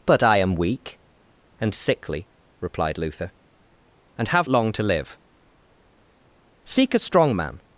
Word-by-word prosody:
"But - - +4
I - - +6
am 95 -1 +1
weak 85 0 -4 0.6
and - - -1
sickly," - - 0 0.3
replied 80 -2 -4
Luther, 80 -1 -7 0.8
"and 115 - -3
have 175 -3 +2
long 120 -4 +2
to 110 - -2
live. 105 - -2 1.5
Seek 260 -1 +3
a 235 - +4
strong 165 - +3
man." 80 -4 -6
110 Hz, 130 wpm, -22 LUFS, -, 1.5 s, I